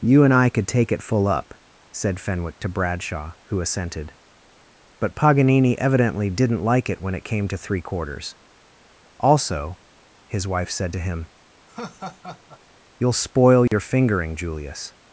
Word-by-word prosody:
"You 135 +5 +7
and 135 -2 +6
I 125 -1 +6
could 110 -5 -2
take 120 -1 +1
it - - -2
full 100 -3 0
up," 100 - -2 0.4
said 95 -4 -3
Fenwick 85 -5 -6
to - - -4
Bradshaw, 90 -3 -5
who 100 -3 -4
assented. 85 -3 -5 0.8
But - - -3
Paganini 135 -4 +4
evidently 120 -7 +1
didn't 115 +2 0
like 120 +2 +1
it 95 - -5
when 95 +1 -5
it 95 - -7
came 105 -2 -3
to 95 - -6
three 95 -1 -5
quarters. 80 -6 -8 0.8
Also, 95 - +1 0.5
his 100 -2 -5
wife 90 -2 -3
said 95 -2 -4
to 95 - -6
him, 85 -2 -6 1.7
"You'll 125 0 +1
spoil 125 +1 +5
your 105 -4 +1
fingering, 100 -11 0
Julius." 80 -4 -9
100 Hz, 145 wpm, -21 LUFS, 90-125 Hz, 1.7 s, You